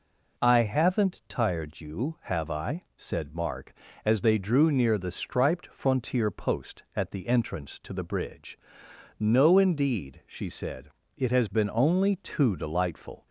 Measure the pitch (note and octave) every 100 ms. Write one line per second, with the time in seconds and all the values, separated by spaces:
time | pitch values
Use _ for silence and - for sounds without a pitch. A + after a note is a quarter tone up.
0 | _ _ _ _ B2 A#2+ G#2+ A#2+ F3 F#3
1 | G3 - _ - G#2+ E2+ D#2 - D2+ D#2+
2 | C#3+ D#3+ - F2 D2+ D2+ F2 D#3+ _ _
3 | - F#2 D2 D#2+ E2 C2 - _ - -
4 | A2+ A2 A2 G#2+ G2 B2+ D#3+ C#3 A#2+ G#2
5 | - - - B2 C3+ F3 - - C#3 C3
6 | - B2 G#2+ - - E2 - - _ -
7 | F#2+ G2 F#2+ B2 - E2 D2 - - F#2+
8 | E2+ G2 D2 - - - _ - - -
9 | - _ G#2+ A#2+ D3+ F#3 F#3+ D3 C#3+ A2
10 | C2+ C#2 _ - F#2+ - E2 C2+ C#2+ _
11 | _ _ B2+ B2+ A2 A2 G#2 A#2 C#3+ F#3
12 | G3 F#3+ - - C3 E2+ D2+ E2+ F2+ E2+
13 | - F#2+ _